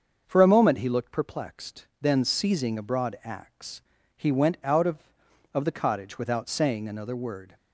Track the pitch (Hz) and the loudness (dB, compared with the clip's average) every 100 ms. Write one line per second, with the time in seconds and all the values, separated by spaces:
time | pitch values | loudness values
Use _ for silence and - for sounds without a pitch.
0 | _ _ _ 185 190 214 208 131 123 123 | _ _ _ 6 8 8 6 2 -2 -4
1 | - - - 151 107 - - - _ _ | -4 -8 -6 -8 -12 -14 -18 -18 _ _
2 | 147 135 120 - 202 180 123 110 104 127 | 0 2 2 0 0 0 -2 -4 -4 -4
3 | 123 104 117 95 - _ - - _ _ | -4 -8 -12 -12 -14 _ -18 -18 _ _
4 | _ _ 156 131 151 175 135 151 170 156 | _ _ -2 2 2 0 0 2 0 -4
5 | _ _ _ _ _ 139 147 - 135 101 | _ _ _ _ _ -4 -4 -2 -2 -2
6 | 98 - 120 117 - - 147 110 107 104 | -8 -8 -4 -4 -4 -2 -2 -2 -6 -8
7 | 107 123 123 98 95 - _ | -8 -8 -8 -10 -16 -20 _